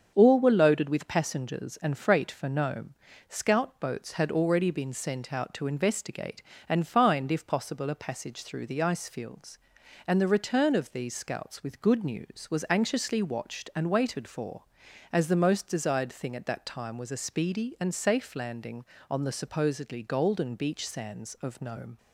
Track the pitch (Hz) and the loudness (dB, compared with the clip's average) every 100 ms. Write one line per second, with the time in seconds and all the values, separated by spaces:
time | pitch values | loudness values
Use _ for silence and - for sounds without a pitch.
0 | _ - 247 262 254 214 156 151 143 151 | _ 8 10 10 6 8 8 6 2 -2
1 | - 175 - 139 127 - - - 156 139 | 2 0 0 -4 -6 -8 -8 -4 -4 0
2 | - 180 - - 139 139 139 123 - - | 4 4 4 -6 -4 -2 -2 -4 -12 -18
3 | - - _ - - 214 269 _ 135 123 | -20 -20 _ -4 2 2 0 _ -4 -4
4 | - - 156 160 165 170 185 147 135 123 | -6 -2 0 2 2 4 2 0 -6 -6
5 | - 131 123 135 - - 139 143 190 - | -4 -6 -4 -6 -6 -4 -4 2 0 0
6 | - - - - _ - - 165 160 240 | -8 -8 -10 -10 _ -20 -2 0 2 4
7 | 247 147 131 160 - 139 - 135 139 151 | 4 4 0 -4 0 -4 -4 -6 -6 -6
8 | - 127 139 120 - 131 117 135 165 175 | -8 -8 -10 -12 -10 -10 -6 -2 -2 -2
9 | - - 117 127 - - _ _ - - | -6 -10 -10 -12 -20 -20 _ _ -20 -12
10 | - 190 190 202 - 254 302 240 139 127 | 0 2 4 2 2 2 4 2 0 -6
11 | 123 - - 131 - - 139 - 202 240 | -6 -8 -6 -8 -8 -10 -10 0 2 2
12 | 170 113 - - - 156 - 185 226 262 | 0 -6 -10 -18 -6 -4 0 2 2 0
13 | - 226 180 117 - - - 160 165 208 | 0 -2 0 -4 -8 -12 -8 -4 0 2
14 | 254 - 120 - 101 - _ _ - - | 0 -4 -10 -10 -10 -12 _ _ -20 -20
15 | - 170 160 180 180 196 - 170 156 131 | -2 0 2 4 4 2 0 -2 0 0
16 | 127 - 131 123 - 120 - - 117 117 | -2 -6 -8 -6 -6 -6 -8 -8 -8 -8
17 | 123 135 - - 170 190 233 - 185 170 | -8 -8 -4 -2 -2 -2 -6 -4 -4 0
18 | - 240 - 139 120 117 117 117 - - | 0 0 -2 -8 -6 -8 -10 -12 -16 -20
19 | - 139 139 - 143 - 151 135 143 120 | -4 -2 -2 -4 -6 0 0 -2 -8 -10
20 | 113 135 175 196 131 113 147 - - - | -4 0 0 0 -2 -2 -4 -4 -8 -8
21 | 107 104 113 - 135 - 127 120 - 117 | -10 -10 -12 -8 -10 -8 -10 -10 -12 -16
22 | _ | _